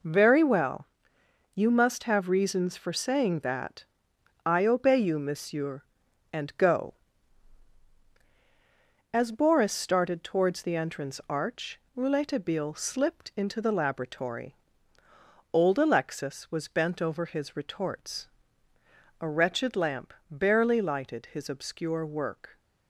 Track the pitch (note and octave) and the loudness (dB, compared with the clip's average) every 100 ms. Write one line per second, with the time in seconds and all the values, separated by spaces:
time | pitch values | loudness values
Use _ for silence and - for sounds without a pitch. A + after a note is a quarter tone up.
0 | E3 E3+ G#3+ C#4+ D#4 G3 C3+ - - _ | 2 6 8 8 6 4 0 -4 -14 _
1 | _ _ _ _ _ - A3 A#3+ A#3+ - | _ _ _ _ _ 0 2 4 4 0
2 | - G#3 F3+ F#3+ G3 F#3+ F3+ - F3 E3 | 0 0 2 2 2 0 -2 -4 -6 -4
3 | - C#4 A3+ E3 B2+ B2+ - - - _ | -2 0 0 0 -2 -4 -8 -14 -20 _
4 | _ _ _ _ E3 F3 G#3 B3 C4+ C4 | _ _ _ _ 0 2 2 4 4 4
5 | F#3+ D#3 C#3+ D3 - D3+ C#3+ C3+ _ _ | 2 0 -4 -6 -8 -6 -6 -8 _ _
6 | _ _ _ D#3+ C#3+ - F#3 C#3+ - _ | _ _ _ -8 -8 2 4 4 -2 _
7 | _ _ _ _ - - - - - _ | _ _ _ _ -20 -20 -20 -20 -20 _
8 | _ _ _ _ _ _ _ _ _ _ | _ _ _ _ _ _ _ _ _ _
9 | _ A#3 A#3+ A3 D4+ D#4+ G3+ - - F#3 | _ 0 0 2 4 4 2 -2 0 0
10 | F3 E3+ - G3 F#3 F3 - E3 E3 - | 0 -4 -2 0 2 0 -4 -2 -4 -6
11 | C#3 - - C#3+ F#3 - - - _ B3+ | -10 -10 -6 -4 -4 -8 -14 -16 _ -6
12 | C4 C#4 D4 C4 F3 D#3+ D3 D#3 - B3+ | -2 -2 -2 -4 -2 -4 -4 -6 -8 -2
13 | D4 _ - - G3+ - A3 G3+ C#3+ C3 | -2 _ -12 -6 -4 -2 -2 0 -2 -4
14 | B2+ - B2+ A#2+ B2 _ _ _ _ _ | -10 -6 -8 -8 -12 _ _ _ _ _
15 | _ _ - _ _ E3 F3 G3 D#4 F3 | _ _ -20 _ _ 4 4 4 4 4
16 | - - C#3 - - E3 - F3 E3 E3+ | 2 -8 -10 -10 -8 -8 -4 -2 -2 -2
17 | D#3+ D#3+ E3 D#3+ C#3+ - - - F#3 - | -4 -4 -6 -6 -8 -10 -12 -8 -8 -8
18 | - - - _ _ _ _ _ _ _ | -12 -14 -14 _ _ _ _ _ _ _
19 | _ _ D#3+ D3+ F3 - B3+ G3+ D#3+ C3 | _ _ -4 2 2 2 -2 0 -2 -4
20 | - - _ C#3+ G3 A3 A#3 A#3 F#3 C#3 | -10 -20 _ -2 2 4 4 2 0 -4
21 | C3+ A#2 - D#3 - C3+ - - E3 D#3+ | -6 -12 -10 -10 -8 -10 -10 -8 -4 -4
22 | D#3 D3+ C3 - - _ _ _ | -4 -4 -6 -8 -20 _ _ _